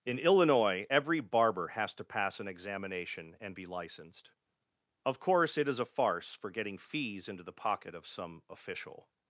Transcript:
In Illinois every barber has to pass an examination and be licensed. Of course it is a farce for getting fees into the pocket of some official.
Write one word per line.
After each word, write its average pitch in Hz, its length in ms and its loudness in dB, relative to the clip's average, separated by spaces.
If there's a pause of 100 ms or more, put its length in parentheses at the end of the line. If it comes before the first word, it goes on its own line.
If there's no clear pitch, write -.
In 127 140 -2
Illinois 135 720 6
every 147 300 2
barber 110 500 2
has 107 260 -4
to 104 100 -12
pass 98 340 -4
an 101 80 -8
examination 92 920 -8
and 98 160 -10
be 92 100 -12
licensed. 85 680 -12 (720)
Of 131 160 0
course 175 380 4
it 147 100 2
is 127 120 -2
a 120 60 0
farce 98 500 0
for - 160 -10
getting 104 260 -6
fees 107 540 -8
into 90 120 -10
the 87 120 -14
pocket 98 400 -4
of 82 120 -14
some 85 440 -10
official. - 580 -12 (220)